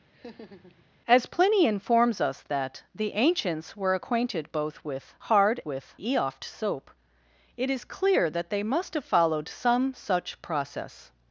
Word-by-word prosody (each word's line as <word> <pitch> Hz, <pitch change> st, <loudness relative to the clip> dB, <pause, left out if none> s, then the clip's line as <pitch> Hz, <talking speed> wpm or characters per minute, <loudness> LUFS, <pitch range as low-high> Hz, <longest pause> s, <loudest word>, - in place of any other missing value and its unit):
As 245 Hz, +1 st, +6 dB
Pliny 375 Hz, 0 st, +4 dB
informs 230 Hz, +1 st, +3 dB
us -, -, -1 dB
that 135 Hz, -2 st, -4 dB
the 215 Hz, -1 st, -3 dB
ancients 205 Hz, -, +1 dB
were 190 Hz, -2 st, +1 dB
acquainted 195 Hz, -, -2 dB
both 150 Hz, -1 st, -4 dB
with 135 Hz, -3 st, -8 dB
hard 215 Hz, +2 st, +4 dB
with 135 Hz, -3 st, -8 dB
eoft 135 Hz, -, -2 dB
soap, 210 Hz, -, -5 dB, 0.7 s
it 255 Hz, +2 st, -1 dB
is 260 Hz, -2 st, -2 dB
clear 380 Hz, -, +2 dB
that 170 Hz, +2 st, -4 dB
they 205 Hz, -1 st, 0 dB
must 300 Hz, -, -2 dB
have 305 Hz, -5 st, -3 dB
followed 160 Hz, -2 st, +2 dB
some 250 Hz, +2 st, +1 dB
such 180 Hz, -6 st, -3 dB
process. 145 Hz, -, -6 dB
205 Hz, 140 wpm, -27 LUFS, 155-245 Hz, 0.7 s, As